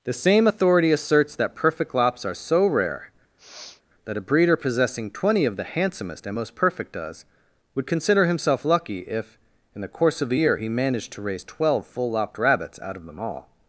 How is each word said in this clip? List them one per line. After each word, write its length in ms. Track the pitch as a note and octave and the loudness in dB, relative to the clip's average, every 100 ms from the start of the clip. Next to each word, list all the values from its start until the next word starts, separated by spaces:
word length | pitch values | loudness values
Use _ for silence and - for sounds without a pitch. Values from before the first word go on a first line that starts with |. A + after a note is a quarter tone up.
The 100 | - | -6
same 340 | B2 F3+ G#3 | 0 4 4
authority 480 | A3 G#3+ F#3 F3+ E3 | 4 4 4 4 4
asserts 420 | D3+ - D3+ D3 | 2 4 2 2
that 220 | - G#2+ - | -2 -4 0
perfect 360 | D#3+ - - | -2 0 -4
lops 320 | B2+ B2 - | 2 2 0
are 100 | G2 | -8
so 300 | F2+ - E3 | -8 0 2
rare, 460 | G3 C3 F2+ C#2 - _ _ _ - - - - _ _ - | 4 2 0 -4 -12 _ _ _ -20 -20 -20 -20 _ _ -8
that 100 | G#2 | -8
a 60 | |
breeder 340 | G2 D3 E3+ D#3+ | 0 2 4 2
possessing 540 | C3+ A#2+ B2 - G#2+ | 0 0 -2 -2 -8
twenty 340 | - G3 A3 | -2 0 2
of 120 | C3 G2 | 2 -2
the 80 | |
handsomest 600 | F#2+ D#3 F#3 - F#2+ D#2 G2+ | -6 -2 -4 -4 -10 -8 -8
and 120 | G#2+ | -6
most 180 | A2 | -8
perfect 380 | - F#3 F3+ G2 | -2 -2 -2 -10
does 320 | F#2+ D#2+ D#2+ - _ _ _ _ | -8 -10 -12 -20 _ _ _ _
would 140 | - C3 | -8 -2
consider 380 | E3 - G3 E3+ | -2 2 2 2
himself 380 | E3+ - C3+ | 2 0 0
lucky 360 | D3+ E3+ - F#2+ | 2 0 0 -10
if, 400 | - A2 - _ _ _ _ | -6 -6 -6 _ _ _ _
in 60 | G#2 | -12
the 80 | G2 | -12
course 340 | - E3 - | 0 0 2
of 80 | B2+ | -2
a 60 | |
year, 240 | B2+ D#3+ F#2+ | 2 2 0
he 100 | A2 | -2
managed 460 | A#2 C3+ A#2+ - | -2 0 -2 -6
to 80 | - | -8
raise 240 | G2+ F#2+ - | -6 -6 -10
twelve 400 | - D#3 B2+ - | -2 0 0 -4
full 260 | - B2 | -6 -2
lopped 260 | A2 G2+ - | -2 -4 0
rabbits 400 | B2 B2 E2 - | 2 2 -2 -10
out 180 | F#2+ F#2 | -12 -12
of 80 | E2 | -14
them 140 | D#2 | -10
all. 300 | A2 C#2 - _ | -8 -8 -14 _